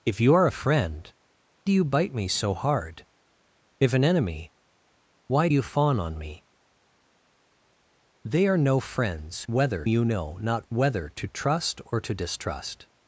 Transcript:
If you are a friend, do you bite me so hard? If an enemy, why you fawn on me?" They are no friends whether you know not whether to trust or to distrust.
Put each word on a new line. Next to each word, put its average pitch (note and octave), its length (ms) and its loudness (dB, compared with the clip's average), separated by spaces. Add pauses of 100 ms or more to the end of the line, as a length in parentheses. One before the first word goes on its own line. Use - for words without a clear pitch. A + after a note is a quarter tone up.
If G#2+ 160 -2
you B2 140 6
are F3+ 140 6
a B2 40 2
friend, F2+ 600 -2 (500)
do G3 80 0
you F#3+ 140 4
bite C#3 280 0
me G#2 140 -2
so G2+ 260 -2
hard? G2+ 520 -4 (720)
If C3 140 4
an C3 100 4
enemy, G2 480 0 (760)
why D3+ 220 2
you C#3+ 120 4
fawn C#3+ 380 0
on E2 180 -6
me?" D2+ 260 -12 (1800)
They D#3 200 2
are F#3+ 120 2
no C3+ 220 4
friends F2 680 -4
whether A2+ 400 0
you A#2 200 4
know F2+ 340 -2
not A#2 300 -2
whether A2+ 400 0
to - 180 -10
trust - 580 -4
or A#2 140 -2
to - 140 -6
distrust. - 760 -8 (200)